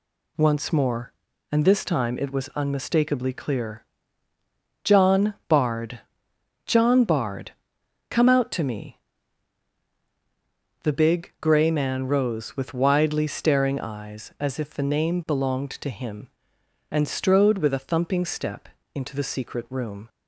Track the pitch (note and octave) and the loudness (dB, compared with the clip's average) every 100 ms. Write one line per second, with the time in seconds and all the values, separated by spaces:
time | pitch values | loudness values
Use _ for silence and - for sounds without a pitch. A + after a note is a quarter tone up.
0 | _ _ _ - D3+ D3 - D3+ C3 A#2 | _ _ _ 0 2 2 0 0 0 -2
1 | A#2 _ _ _ _ D3+ D3+ G3+ - D3+ | -8 _ _ _ _ 2 4 2 0 -2
2 | A#2+ B2 C#3 C3+ C3 D3 C#3+ C#3 - E3 | 0 -2 -4 -4 -4 -4 -4 -4 0 0
3 | D3+ C3 B2+ B2+ - C3+ A2+ A2 _ _ | 0 -2 -4 -6 -4 -4 -4 -10 _ _
4 | _ _ _ _ _ _ _ _ - G3+ | _ _ _ _ _ _ _ _ 4 6
5 | F#3 F#3+ G#3 - _ D3+ B2 A2+ A2+ A2 | 6 4 2 -4 _ 2 4 -2 -6 -10
6 | _ _ _ _ _ _ - A3+ A#3 B3+ | _ _ _ _ _ _ 0 2 4 4
7 | A3+ D3+ A2 G2 G2 _ _ _ _ _ | 4 2 0 -6 -12 _ _ _ _ _
8 | _ A#3 B3 B3+ B3 - C#3 A2 - _ | _ 2 4 4 0 -2 -4 -4 -10 _
9 | _ _ _ _ _ _ _ _ _ _ | _ _ _ _ _ _ _ _ _ _
10 | _ _ _ _ _ _ _ _ D#3 C#3 | _ _ _ _ _ _ _ _ -4 2
11 | D#3+ E3+ - _ D#3+ D3+ D#3+ D#3 C3+ C3 | 2 2 -4 _ 2 4 4 2 0 -2
12 | C3 C#3+ B2 A2+ - - B2+ B2 C3+ D3 | 0 0 0 -4 -6 -8 -6 0 2 4
13 | D#3 D3+ D3+ - D#3+ C#3 C3+ C#3 A2+ G#2+ | 2 0 -4 0 2 2 2 -2 -4 -8
14 | G#2+ G#2+ - _ D3 C#3+ D3 - C#3 D3 | -10 -12 -16 _ -6 -4 -8 -4 -2 0
15 | D#3+ F3+ D#3+ C#3 C3+ C3 C3+ - C#3+ A#2 | 0 -2 -2 -2 0 -2 -6 -8 -8 -6
16 | B2 G#2 B2 _ _ _ _ _ _ D#3+ | -8 -8 -14 _ _ _ _ _ _ -2
17 | D3 - - F#3+ G#3 G3+ D3+ C3 - E3 | -2 -2 2 4 4 4 0 -2 -2 -2
18 | E3+ F3+ F3+ - G#2+ G2+ - _ _ C#3+ | 0 -2 -4 -4 -6 -8 -16 _ _ -8
19 | C3 C3+ C#3 - B2 B2 - C3 A#2 G2+ | -6 -6 -6 -6 -6 -8 -6 -6 -6 -8
20 | A2 _ | -14 _